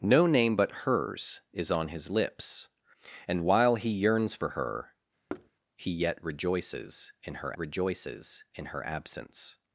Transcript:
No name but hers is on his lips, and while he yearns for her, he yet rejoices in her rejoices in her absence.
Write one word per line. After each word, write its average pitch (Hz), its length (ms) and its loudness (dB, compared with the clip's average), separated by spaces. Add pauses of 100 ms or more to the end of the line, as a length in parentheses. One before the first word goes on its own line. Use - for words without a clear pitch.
No 131 220 8
name 120 300 4
but 98 160 4 (140)
hers 95 560 0 (120)
is 87 160 -4
on 80 200 0
his 80 200 -8
lips, - 600 -2 (580)
and 90 160 0
while 117 320 6
he 113 160 -2
yearns 107 420 2
for - 160 -4
her, 58 460 -6 (800)
he - 140 -6
yet 82 320 0
rejoices 82 880 -4 (120)
in - 120 -10
her - 220 -8
rejoices 85 880 -6 (120)
in 76 120 -10
her - 220 -8
absence. - 680 -8 (180)